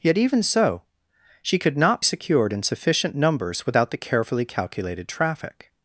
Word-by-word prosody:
Yet 165 Hz, +2 st, +2 dB
even 250 Hz, +1 st, +2 dB
so, 225 Hz, +3 st, +4 dB, 0.6 s
she 185 Hz, -, 0 dB
could 160 Hz, -5 st, -1 dB
not 195 Hz, +11 st, +3 dB
secured 130 Hz, -, +2 dB
in 100 Hz, 0 st, -5 dB
sufficient 165 Hz, +5 st, 0 dB
numbers 145 Hz, -, -1 dB
without 115 Hz, 0 st, +2 dB
the -, -, -7 dB
carefully 120 Hz, 0 st, -2 dB
calculated 90 Hz, -5 st, -7 dB
traffic. 160 Hz, -1 st, -5 dB
150 Hz, 155 wpm, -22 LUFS, 115-170 Hz, 0.6 s, so